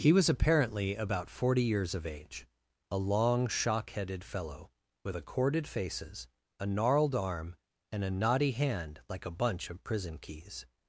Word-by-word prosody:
He 150 - +9
was 185 +1 +7
apparently 115 -9 +3
about 100 -4 -2
forty 125 0 +2
years 105 -7 +1
of 85 -4 -4
age, 75 -4 -10 0.4
a 95 - -2
long, 115 +6 +3
shock 110 -1 0
headed 95 -3 -5
fellow, 80 -9 -8 0.3
with - - -5
a - - -5
corded 140 +4 0
faces, 65 -8 -5 0.3
a 100 - -5
gnarled 125 +8 +3
arm 90 -5 -3 0.3
and 105 - -3
a 95 - -1
knotty 120 +9 +3
hand 115 - -2
like 95 -1 -7
a - - -3
bunch 90 +2 -1
of 90 +2 -11
prison 95 -7 -4
keys. 80 +4 -11
100 Hz, 165 wpm, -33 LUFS, 90-120 Hz, 0.4 s, He